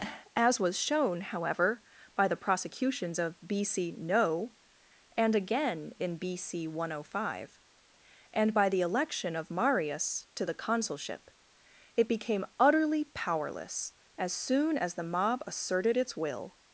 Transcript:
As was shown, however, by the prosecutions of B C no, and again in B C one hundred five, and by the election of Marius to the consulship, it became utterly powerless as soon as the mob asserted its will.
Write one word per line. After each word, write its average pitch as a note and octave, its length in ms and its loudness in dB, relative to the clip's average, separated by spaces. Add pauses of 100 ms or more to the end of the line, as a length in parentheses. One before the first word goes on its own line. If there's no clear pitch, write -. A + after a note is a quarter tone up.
(340)
As A#3+ 240 4
was F3+ 200 2
shown, A#3+ 420 2
however, F3 640 0 (320)
by G3 120 4
the F3+ 100 0
prosecutions F#3 800 0
of E3+ 160 -2 (100)
B G3+ 180 0
C F3 320 -2
no, F3+ 600 0 (600)
and A3+ 200 4
again G3 640 0
in F3 180 -2
B F#3 180 -4
C E3+ 320 -6
one D#3+ 220 -4
hundred D3+ 140 -6
five, D#3 580 -6 (720)
and A3 180 4
by G#3 160 4
the F#3+ 140 2
election F3+ 540 0
of D#3+ 160 -4
Marius F3 840 0
to - 100 -4
the E3 120 -2
consulship, A3 720 -4 (680)
it A#3 140 4
became G#3+ 380 -2 (120)
utterly D4+ 440 6
powerless - 920 -4 (240)
as F3+ 160 -2
soon D4 420 0
as F3 200 -2
the E3+ 80 -6
mob F#3+ 420 0
asserted F#3+ 500 0
its B3 220 -2
will. D3 420 -4 (160)